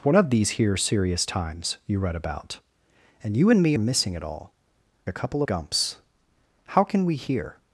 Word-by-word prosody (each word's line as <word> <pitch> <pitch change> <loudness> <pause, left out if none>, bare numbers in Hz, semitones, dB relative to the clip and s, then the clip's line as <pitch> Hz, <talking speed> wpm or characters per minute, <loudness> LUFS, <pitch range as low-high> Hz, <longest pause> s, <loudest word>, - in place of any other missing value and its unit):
One 140 - +4
of 205 -9 +6
these 105 -3 +3
here 105 -3 +1
serious 90 -2 +1
times 85 -2 -4
you 100 -2 -2
read 95 -3 -3
about. 85 - -8 0.6
And 110 0 -3
you 190 - +6
and 220 -7 +7
me 155 -3 +3
missing 110 -3 +1
it 85 -3 -9
all, 75 0 -11 0.6
a - - -4
couple 145 0 -4
gumps. 80 - -1 0.7
How 190 - +4
can 200 -1 0
we 170 -2 0
hear?" 135 -1 -5
110 Hz, 180 wpm, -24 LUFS, 90-150 Hz, 0.7 s, and